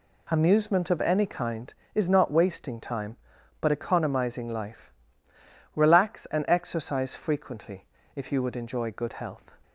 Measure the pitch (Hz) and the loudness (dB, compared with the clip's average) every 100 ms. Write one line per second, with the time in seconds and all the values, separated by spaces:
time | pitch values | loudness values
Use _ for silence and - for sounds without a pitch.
0 | _ _ - 156 165 214 208 190 175 160 | _ _ -2 2 4 4 2 -2 0 0
1 | - 190 202 - 120 113 123 - _ 214 | 2 2 0 -2 -4 -4 -10 -18 _ -2
2 | 180 190 170 156 180 - - 117 - 113 | 2 4 4 4 2 0 -6 -8 -6 -6
3 | 104 110 _ - _ _ 151 147 - 175 | -6 -10 _ -20 _ _ -2 -2 0 0
4 | 156 135 123 120 120 113 104 113 - _ | 2 0 -2 -4 -4 -4 -6 -10 -20 _
5 | _ _ _ _ - - _ - 151 170 | _ _ _ _ -20 -20 _ 2 6 8
6 | 208 - - 156 151 175 - 170 - 135 | 6 -4 -4 -2 2 0 2 -4 -2 -2
7 | 131 - - 147 - 113 - 95 _ _ | -2 -4 -2 -4 -4 -12 -10 -14 _ _
8 | _ - - 139 127 123 117 127 117 101 | _ -10 -2 -2 0 -4 -4 -4 -4 -4
9 | 117 - 110 107 - - _ | -6 -6 -10 -10 -20 -20 _